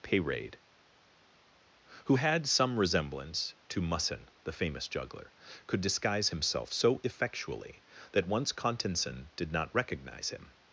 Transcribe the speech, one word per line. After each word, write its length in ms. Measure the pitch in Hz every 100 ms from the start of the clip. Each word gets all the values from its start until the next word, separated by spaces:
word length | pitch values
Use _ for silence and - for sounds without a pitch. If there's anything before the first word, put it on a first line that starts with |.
Peyrade, 540 | - 101 76 62 - - - _ _ - _ _ - _ _ _ - - - -
who 100 | -
had 320 | 131 156 165 143
some 320 | - 127 120
resemblance 760 | 92 92 73 71 73 80 - - -
to 120 | 101
Musson 480 | 85 85 - 62 - -
the 80 | -
famous 360 | - 85 67 -
juggler, 440 | - 65 - - - - - -
could 140 | 107
disguise 500 | 92 - 110 104 101
himself 420 | 85 - 69 57
so 280 | - 117 127
effectually 760 | 123 - 123 - - - - - - - -
that 140 | 104 87
once 260 | 107 143
Contenson 760 | - 120 117 107 87 - 64 69 -
did 160 | 82
not 220 | 78 78
recognize 560 | 117 123 69 65 - -
him. 240 | - - - -